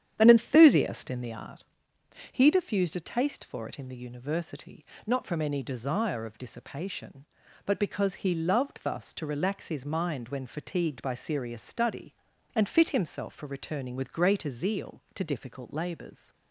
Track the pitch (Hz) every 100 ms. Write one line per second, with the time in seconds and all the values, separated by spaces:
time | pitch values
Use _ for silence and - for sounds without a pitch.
0 | _ - 220 233 - 311 320 175 - -
1 | - 127 120 110 113 - - _ _ _
2 | _ - - - 277 359 - 196 180 175
3 | - - 285 - - 123 113 - 127 123
4 | 123 123 127 165 165 139 - - - -
5 | - 254 - 160 151 143 127 127 123 170
6 | 220 120 113 - 127 - - 139 185 -
7 | 113 139 - _ _ - - 185 208 -
8 | 202 - 190 165 165 208 285 - 143 117
9 | - - 147 147 185 196 - 151 135 160
10 | 175 139 113 135 131 - - 180 170 131
11 | 139 123 - 147 120 117 - - 233 -
12 | - _ _ _ _ 233 202 - 330 254
13 | 170 - 113 - 139 135 - 151 127 127
14 | 135 - 175 202 151 120 175 208 113 -
15 | _ - 165 143 123 - 120 151 180 165
16 | - - - _ _